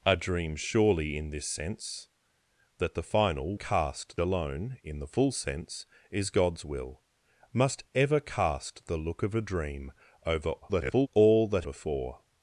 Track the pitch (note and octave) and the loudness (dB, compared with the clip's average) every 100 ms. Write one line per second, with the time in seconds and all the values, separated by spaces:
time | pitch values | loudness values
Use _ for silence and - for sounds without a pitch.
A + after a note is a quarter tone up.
0 | F#2+ F#2 - F2 E2 D2+ - A2+ G#2+ F2 | 4 2 2 -2 -2 -4 0 4 4 4
1 | D#2 D2 D2+ D2 - - D#2+ A2 - - | 0 -4 -4 -6 -8 -6 -6 -8 -10 -12
2 | - _ _ _ _ _ _ _ E2+ - | -16 _ _ _ _ _ _ _ -4 -2
3 | - G#2+ G#2 D2 D2 G2+ - F#2+ D2 - | 0 2 2 2 -4 -6 0 0 0 -4
4 | - - F2 F#2 D2+ C#2 A#2 C3 D#2 D2 | -10 -2 0 0 -2 -6 -8 -10 -10 -10
5 | D2 - C#3 - - C#2+ E2 - - _ | -4 0 0 0 -6 -6 -8 -14 -16 _
6 | _ G2+ G2 G2+ F2+ E2 D#2 C#2+ B1+ C2+ | _ -4 0 2 2 0 -8 -8 -8 -14
7 | _ _ _ _ _ A2+ C3+ - - B2+ | _ _ _ _ _ 0 0 0 -4 0
8 | C#3 D3 - - F2 C2+ - - - E2 | 2 2 0 0 0 0 -8 -16 -6 -4
9 | D#2 E2+ G#2 A2 G#2+ F2+ D2 C#2 C#2 - | -4 -4 -2 -2 -2 -4 -4 -6 -12 -16
10 | _ _ D#2+ D#2+ D#2+ - - F#2+ - B2 | _ _ -2 -2 -2 -4 -2 -2 2 0
11 | C#3 G#2+ G#2+ A2 A2 G2 D#2+ C#2 E2+ C#2 | 4 6 8 8 4 0 -2 -8 -4 -4
12 | B1+ C#2 _ _ | -4 -10 _ _